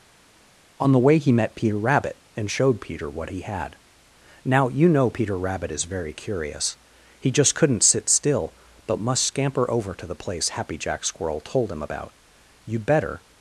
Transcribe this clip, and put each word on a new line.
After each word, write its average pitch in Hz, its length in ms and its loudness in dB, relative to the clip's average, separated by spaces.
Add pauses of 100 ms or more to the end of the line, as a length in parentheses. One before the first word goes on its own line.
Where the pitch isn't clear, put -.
(760)
On 139 140 4
the 131 60 8
way 143 200 8
he 139 140 4
met 113 240 4
Peter 104 220 0
Rabbit 120 400 0 (180)
and 104 140 -4
showed 131 320 2
Peter 80 280 -8
what 80 200 -8
he 95 100 -8
had. 87 360 -8 (680)
Now, 131 240 4
you 139 220 4
know 135 200 4
Peter 101 280 -2
Rabbit 90 340 -4
is 76 120 -6
very 85 280 -6
curious. 78 640 -6 (420)
He 135 140 0
just 135 220 2
couldn't 131 280 2
sit - 280 2
still, 127 440 0 (320)
but 92 140 -2
must 123 260 0
scamper 135 460 -2
over 101 240 -2
to - 140 -12
the 85 80 -8
place - 340 -6
Happy 82 280 -6
Jack 78 260 -6
Squirrel 78 360 -4
told 113 320 -2
him 76 120 -6
about. 73 320 -8 (520)
"You'd 110 200 -6
better 85 360 0 (200)